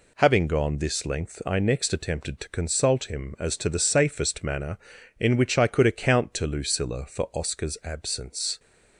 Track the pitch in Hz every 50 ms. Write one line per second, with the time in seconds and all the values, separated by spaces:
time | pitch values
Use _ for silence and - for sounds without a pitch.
0 | _ _ _ - 139 147 131 101 85 76 80 76 73 73 73 71 78 76 - -
1 | - 73 69 73 85 - - - - - 92 98 98 110 131 - - - - 85
2 | - - 82 76 - - 71 - - - - - 85 82 - - - 131 131 131
3 | - - 78 69 67 67 - - 80 82 - - - 87 78 85 - - - 143
4 | 147 147 - - 73 - - - - 71 69 69 69 73 90 - - - - -
5 | - - _ _ 113 117 123 123 127 - - 131 120 113 - - 127 113 - -
6 | - 131 127 123 - - _ - 85 76 73 73 71 - - - 71 60 60 64
7 | 67 - - - - - - 78 80 - - - 85 78 - - - 82 78 76
8 | - - - - 64 65 - - - - - - _ _ _ _ _ _ _